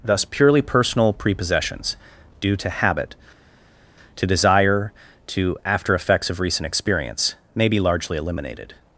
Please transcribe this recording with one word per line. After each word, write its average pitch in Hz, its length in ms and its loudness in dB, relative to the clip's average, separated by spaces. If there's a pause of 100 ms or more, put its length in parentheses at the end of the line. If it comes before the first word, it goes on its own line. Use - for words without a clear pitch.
Thus 104 220 0
purely 143 380 4
personal 117 500 2
prepossessions 90 800 -4 (440)
(due 101 180 0
to - 140 -6
habit, 87 440 -2 (1000)
to - 100 -2
desire, 98 680 2 (320)
to 92 400 -2
after 98 280 0
effects - 360 2
of 90 100 -6
recent 87 260 -2
experience) 76 720 -4 (180)
may 110 140 2
be 107 120 2
largely 87 360 0
eliminated. 73 580 -8 (240)